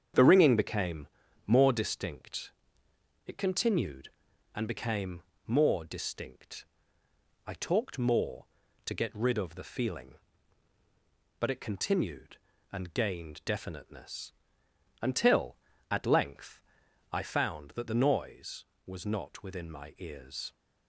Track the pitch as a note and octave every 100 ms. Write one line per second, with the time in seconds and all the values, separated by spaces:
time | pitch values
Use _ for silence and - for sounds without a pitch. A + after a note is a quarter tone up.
0 | _ - C3 F#3+ D#3 A2 - G#2+ F2+ D#2+
1 | D2 _ _ _ - B2 C3+ A2+ - -
2 | - C#2+ - - - _ _ _ _ _
3 | _ _ - - F#3+ F#3+ A#3 F#3+ F2 C2
4 | - _ _ _ _ G#2+ A2 A2 A#2 G#2+
5 | F#2 F2 _ _ - B2+ D3+ F#2 E2 F2+
6 | - - C#2+ - - - - _ _ _
7 | _ _ _ _ - - - F#3 C4 -
8 | B2 A#2 E2 B1+ - _ _ _ - F2+
9 | A2+ G#2 B2 G#2+ F#2 F2 - - A#2 D#2
10 | B1+ - _ _ _ _ _ _ _ _
11 | _ _ _ _ A#2+ C3 - G2+ - G3
12 | G2 C2+ - - _ _ _ F#2+ F2 G2
13 | G#2+ F2+ D#2+ D2 - G#2+ - D2+ - -
14 | - - - _ _ _ _ _ _ _
15 | B2+ B2+ A#3+ F#3 C2 - _ _ _ G2+
16 | A2+ D3 D2 - - - _ _ _ _
17 | _ F2+ G2 C#3+ A#2+ D#2+ C#2+ - A#2+ A2+
18 | C3+ A2 C2+ - - - - _ - F#2
19 | G#2 G#2 D2 - F#2+ F2+ E2 D2+ D2 -
20 | F2 C#2+ C2 - - _ _ _